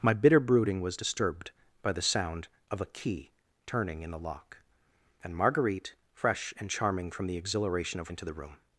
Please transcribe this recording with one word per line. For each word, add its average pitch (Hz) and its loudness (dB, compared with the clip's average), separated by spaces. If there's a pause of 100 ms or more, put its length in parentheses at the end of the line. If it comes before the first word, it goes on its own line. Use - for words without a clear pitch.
My 113 6
bitter 147 8
brooding 117 4
was 90 -4
disturbed - -4 (320)
by 101 0
the 87 -2
sound 85 -2 (240)
of 98 -4
a 95 -2
key - -6 (340)
turning 85 -4
in 82 -8
the 80 -8
lock, 80 -10 (680)
and 85 -8
Marguerite, 110 2 (180)
fresh - 0
and 101 -8
charming 92 0
from 95 -6
the 90 -4
exhilaration 90 -2
of 82 -8
into 87 -10
the 82 -6
room. 71 -14 (200)